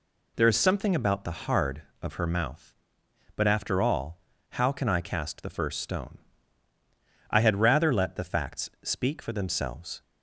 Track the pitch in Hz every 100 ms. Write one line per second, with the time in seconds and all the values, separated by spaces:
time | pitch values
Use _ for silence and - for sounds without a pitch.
0 | _ _ _ - 117 110 185 196 208 170
1 | 110 98 - 85 - 117 71 71 - _
2 | - - 85 87 69 71 - _ _ _
3 | _ _ _ - 107 107 - 95 117 78
4 | 73 - _ _ _ - 123 139 117 87
5 | 85 87 73 - - - 76 - - 87
6 | 62 - _ _ _ _ _ _ _ _
7 | _ _ _ 107 113 98 113 143 160 113
8 | 92 - 92 82 69 - - _ - -
9 | 127 160 - 104 92 - 65 65 - -
10 | _ _